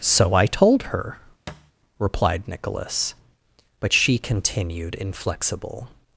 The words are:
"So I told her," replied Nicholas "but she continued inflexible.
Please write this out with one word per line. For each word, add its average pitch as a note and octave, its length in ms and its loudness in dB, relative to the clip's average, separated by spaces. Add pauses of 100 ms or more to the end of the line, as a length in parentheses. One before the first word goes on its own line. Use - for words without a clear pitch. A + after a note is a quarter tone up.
"So F2+ 300 4
I F#2+ 140 6
told A3+ 420 4
her," - 300 -6 (800)
replied F#2+ 480 0
Nicholas - 680 -6 (680)
"but G#2 100 0
she - 260 4
continued E2+ 800 -2
inflexible. - 920 -6 (280)